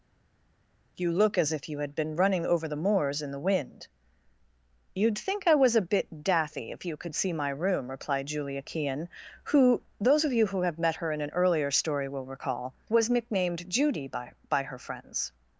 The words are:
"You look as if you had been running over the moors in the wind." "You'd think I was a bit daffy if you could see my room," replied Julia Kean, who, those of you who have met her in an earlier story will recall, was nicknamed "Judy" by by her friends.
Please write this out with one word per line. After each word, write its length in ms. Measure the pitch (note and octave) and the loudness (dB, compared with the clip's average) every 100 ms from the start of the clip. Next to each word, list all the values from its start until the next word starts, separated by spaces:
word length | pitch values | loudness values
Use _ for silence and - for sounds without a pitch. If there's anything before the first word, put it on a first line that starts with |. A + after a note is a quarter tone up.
| _ _ _ _ _ _ _ _ _ - | _ _ _ _ _ _ _ _ _ -4
"You 140 | F3 | 0
look 240 | E3+ G#3 G3+ | 4 4 4
as 160 | D3+ | 0
if 160 | D3+ - | -2 -4
you 120 | D3 | -6
had 140 | C#3+ | -4
been 220 | D3 D#3 D#3 | -2 -2 2
running 300 | G3 F#3 E3 | 2 2 2
over 220 | E3+ D#3 | 0 0
the 140 | D3 | -2
moors 380 | F#3 G3+ C#3+ C#3 | 2 2 2 -2
in 100 | C#3+ | -6
the 140 | C#3 | -4
wind." 420 | E3+ F#3+ B2 A2+ - _ _ _ _ _ _ _ _ _ _ | 0 0 -2 -14 -20 _ _ _ _ _ _ _ _ _ _
"You'd 240 | F#3 A3 G#3 | 0 0 0
think 280 | - G4+ F4+ | -4 0 4
I 80 | |
was 220 | D4+ B3+ A3+ | 6 6 4
a 60 | |
bit 420 | F3 G3 - D3+ | 2 0 -2 -6
daffy 480 | D3+ E3+ D3+ C#3+ A2+ | 0 0 0 -6 -10
if 140 | A2+ F3 | -8 -6
you 100 | D#3 | -6
could 180 | E3+ | -6
see 200 | - F#3 | -4 -2
my 160 | D#3+ C#3+ | -2 -2
room," 400 | C#3 F#3 E3+ B2 | 0 0 0 -2
replied 380 | C3+ - C#3 C#3 | -8 -4 -2 -2
Julia 340 | D3+ C#3+ C#3 | -4 -4 -6
Kean, 480 | - E3 C#3+ C3+ F3 - - - | -6 -4 -2 -2 -6 -10 -20 -16
who, 380 | - D4 B3+ B3 _ _ | 0 4 6 4 _ _
those 240 | G#3+ D4+ | 2 2
of 80 | D4+ | 2
you 140 | A#3+ G#3+ | 2 2
who 160 | G3 | 2
have 160 | F3 D#3+ | 0 0
met 180 | E3 - | -2 0
her 160 | E3 | -4
in 80 | D3+ | -2
an 160 | D3 - | -2 2
earlier 340 | F3+ D#3+ C#3+ | 2 4 2
story 380 | - - C#3+ C#3 | 0 0 -2 -2
will 160 | C3+ | -6
recall, 500 | C3 C3 C#3+ B2+ B2+ _ _ | -8 -6 -4 -4 -6 _ _
was 220 | A3+ A3 | 2 4
nicknamed 580 | A#3+ - G3 F3+ E3+ F3 | 0 0 0 0 -2 -4
"Judy" 400 | A#3+ D4 F#3 C3+ | 0 0 0 -6
by 240 | B2 B2 _ _ | -8 -10 _ _
by 140 | C#3 | -2
her 160 | C#3 B2+ | 0 -10
friends. 560 | - B2 - - - _ _ | -8 -10 -8 -8 -8 _ _